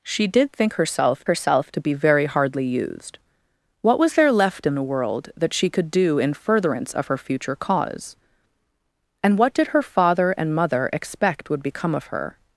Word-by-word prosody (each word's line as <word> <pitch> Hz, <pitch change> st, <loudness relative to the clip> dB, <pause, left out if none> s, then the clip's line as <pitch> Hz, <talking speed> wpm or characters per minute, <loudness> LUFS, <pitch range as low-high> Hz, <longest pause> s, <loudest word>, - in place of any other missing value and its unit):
She 215 Hz, -, -1 dB
did 255 Hz, +8 st, +3 dB
think 220 Hz, -2 st, 0 dB
herself 155 Hz, -6 st, 0 dB
herself 170 Hz, -4 st, +1 dB
to -, -, -5 dB
be 150 Hz, -2 st, -1 dB
very 145 Hz, 0 st, +4 dB
hardly 140 Hz, -2 st, -1 dB
used. 125 Hz, 0 st, -6 dB, 0.6 s
What 235 Hz, +7 st, +4 dB
was 330 Hz, -1 st, +3 dB
there 305 Hz, -3 st, +6 dB
left 195 Hz, -7 st, +1 dB
in 145 Hz, -2 st, +1 dB
the 135 Hz, -, -2 dB
world 135 Hz, -2 st, -4 dB
that 165 Hz, -, -2 dB
she 185 Hz, -, +1 dB
could 175 Hz, -4 st, -3 dB
do 180 Hz, -5 st, +2 dB
in 145 Hz, +2 st, 0 dB
furtherance 215 Hz, -4 st, -1 dB
of 145 Hz, -, -4 dB
her 135 Hz, -, -1 dB
future 135 Hz, 0 st, -5 dB
cause? -, -, -3 dB, 1.1 s
And 200 Hz, 0 st, +4 dB
what 240 Hz, +4 st, +4 dB
did 315 Hz, -1 st, +2 dB
her 300 Hz, -1 st, +2 dB
father 185 Hz, -5 st, +2 dB
and 160 Hz, -4 st, -2 dB
mother 155 Hz, -7 st, 0 dB
expect 175 Hz, +2 st, -3 dB
would 150 Hz, -2 st, -3 dB
become 150 Hz, +3 st, -3 dB
of -, -, -6 dB
her? -, -, -7 dB
165 Hz, 185 wpm, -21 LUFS, 140-205 Hz, 1.1 s, there